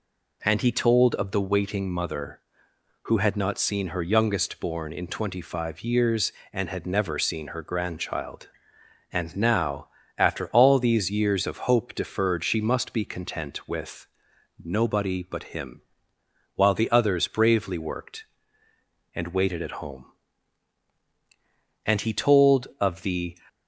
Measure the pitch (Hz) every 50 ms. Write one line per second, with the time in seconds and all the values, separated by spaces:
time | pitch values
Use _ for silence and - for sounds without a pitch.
0 | _ _ _ _ _ _ _ _ - 104 107 101 127 123 110 - - 120 120 123
1 | 123 123 - - 98 98 - 101 98 95 101 101 101 - - 101 98 95 90 90
2 | 87 78 78 73 71 73 - _ _ _ _ _ _ _ _ _ _ _ _ _
3 | _ - 117 101 98 107 92 104 98 98 101 - - - 104 101 98 90 - 90
4 | 85 87 104 110 110 107 98 95 - - - _ - 85 82 82 80 78 82 -
5 | 90 85 - - 110 101 92 92 85 - - 85 82 80 78 - - 117 120 123
6 | 120 117 113 110 - - - - - _ - 95 95 - 92 90 82 92 90 104
7 | 101 87 76 73 - - 85 80 76 73 - 82 80 - 90 87 87 90 82 80
8 | - - - 73 67 - - - - - _ _ _ _ _ _ _ _ _ _
9 | _ _ - 90 85 80 78 95 110 120 117 95 80 73 71 69 - _ _ _
10 | _ _ _ - 98 87 - - 92 - - 117 127 135 139 131 117 120 117 110
11 | 92 90 104 104 107 101 101 92 - 87 - - - - 127 117 113 - - -
12 | 92 - - - 98 95 90 87 - - - 110 107 110 127 120 - - - 113
13 | 101 _ - 92 90 - - 80 78 71 - - - - 85 82 - - - -
14 | - _ _ _ _ _ _ _ _ _ _ - 92 82 90 107 117 113 107 104
15 | 95 95 92 90 90 _ - 82 - - - 80 69 65 62 73 _ _ _ _
16 | _ _ _ _ _ _ _ _ _ _ _ - 95 101 95 107 110 - 117 120
17 | 107 104 92 85 - - - 110 110 113 117 110 - - 92 82 80 78 67 67
18 | - - - - - _ _ _ _ _ _ _ _ _ _ _ _ _ _ _
19 | _ _ _ 98 85 87 85 95 98 95 90 82 82 76 - - - 73 67 64
20 | 65 - _ _ _ _ _ _ _ _ _ _ _ _ _ _ _ _ _ _
21 | _ _ _ _ _ _ _ _ _ _ _ _ _ _ _ _ _ - 107 101
22 | - 113 107 - - 143 143 139 139 139 139 131 123 - - _ 101 98 87 -
23 | - 98 90 90 87 85 - _ _ _ _ _ _